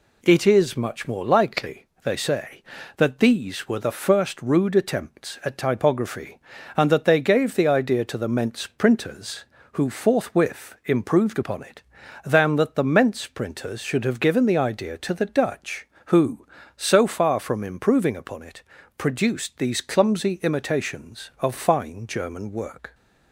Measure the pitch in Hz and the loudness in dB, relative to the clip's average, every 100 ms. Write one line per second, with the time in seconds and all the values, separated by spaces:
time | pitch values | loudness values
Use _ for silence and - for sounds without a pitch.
0 | _ _ - 170 202 208 165 - 113 - | _ _ 4 4 6 4 4 -2 -6 -6
1 | - 104 98 202 202 - 80 - _ _ | -8 -6 2 2 2 -4 -10 -14 _ _
2 | - 95 - 131 - - - - - - | -6 -4 -2 -4 -6 -18 -20 -18 -18 0
3 | 151 - 233 220 98 90 - 107 117 - | -2 4 2 2 -2 -10 -8 -4 -4 -4
4 | - 196 185 - 120 160 196 190 - 117 | 2 2 2 -6 2 2 4 0 0 -8
5 | - _ - - 143 - 131 120 151 127 | -8 _ -18 -10 -10 -4 -4 2 2 2
6 | 113 - - - _ - - - 151 156 | -6 -8 -14 -18 _ -20 -6 0 2 4
7 | 175 160 139 214 262 - 156 139 135 123 | 4 2 4 2 2 0 2 2 2 -2
8 | 117 117 113 120 117 - - _ 220 233 | -2 -4 -2 -2 -2 -6 -14 _ 4 4
9 | - - 101 - - _ _ - 135 - | -2 -14 -14 -16 -18 _ _ -4 -4 0
10 | 214 247 - 175 165 - - - - 127 | 0 0 0 0 0 -4 -20 -14 -4 -2
11 | - 170 220 - - 95 - - _ - | 2 0 2 -2 -6 -8 -10 -20 _ -20
12 | - - 143 156 156 151 156 - 135 170 | -20 -18 2 4 4 2 0 0 2 4
13 | 247 - - - 98 80 95 113 - 139 | 4 0 -14 -8 -8 -8 -10 -10 -4 -2
14 | 123 123 156 196 240 170 127 107 85 82 | -2 0 0 2 2 2 0 -4 -10 -10
15 | - 175 208 - 156 - - - - _ | -8 -4 -2 0 -2 -6 -14 -14 -16 _
16 | - 175 147 120 _ - - _ - 190 | 2 4 4 -4 _ -20 -20 _ 2 4
17 | 226 - 165 120 - 107 98 92 - 269 | 4 0 0 0 -2 -6 -6 -2 2 2
18 | 175 92 - 80 82 - _ - _ - | 2 -4 -12 -14 -14 -20 _ -20 _ -6
19 | 147 123 220 185 - - 123 117 - - | -4 0 -2 -2 -10 -6 -4 -4 0 2
20 | 214 196 196 180 170 147 - 151 - - | 2 2 -2 -2 -2 -4 -2 -4 -4 -12
21 | - 110 - _ 135 127 - 156 82 92 | -18 -20 -20 _ -6 -2 0 0 -2 -12
22 | 110 117 87 85 101 107 101 - - _ | -10 -8 -6 -8 -10 -8 -10 -14 -20 _
23 | _ _ _ | _ _ _